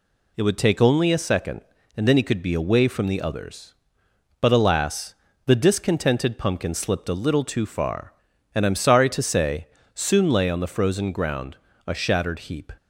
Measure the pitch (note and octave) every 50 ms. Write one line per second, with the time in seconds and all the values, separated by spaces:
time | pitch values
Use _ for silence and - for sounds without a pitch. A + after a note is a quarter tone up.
0 | _ _ _ _ _ _ _ - G#2 G#2 F#2+ - - A2 G2 - A#2+ A#2+ C#3 D#3
1 | E3+ E3+ E3 D#3+ - - A2+ F2+ - - B1 - _ _ _ _ _ _ _ -
2 | A2 A#2 C#3 C#3 A#2+ - A#2+ F2+ F2 F2+ E2+ E2 D#2+ F2+ A2 A#2+ B2+ B2+ - -
3 | G#2 F#2+ F#2+ F#2+ D#2+ E2 C#2 B1 G1+ G1+ - - - - _ _ _ _ _ _
4 | _ _ _ _ _ _ _ _ - A#2+ A#2+ A#2+ A2 G2 E2+ D#2 D2+ D2 - -
5 | - - _ _ _ _ _ _ _ - C3 A#2 A#2+ F#3 G3+ - - - E3+ D#3
6 | - C#3+ B2 A#2 - B2 A2 - - G2+ F#2 F2 - E2+ E2 - - - G2 F2+
7 | - - F2 F#2 A2 D3+ D3+ C#3+ C3+ - - A#2+ A2 - - - D2+ B1+ G1+ G1+
8 | - - _ _ _ _ _ _ _ _ _ A2 G#2 G2+ F#2+ - - C#3 B2 B2
9 | C3 C3 - - - - - F#2 D#2+ D2 C#2+ D#2+ - _ _ _ _ _ _ -
10 | - - G3+ G3+ F#3+ E3 B2 G2 F#2 F2+ F2 F2 F2+ F2 - - G2 F#2+ F#2 G2
11 | G2+ G2 F2+ G2 F2 D#2 C#2+ C2+ C2 C2+ E2+ _ _ _ _ _ _ - - -
12 | - - G2+ F2 E2+ E2+ E2 D#2+ - - E2+ D2+ - - - _ _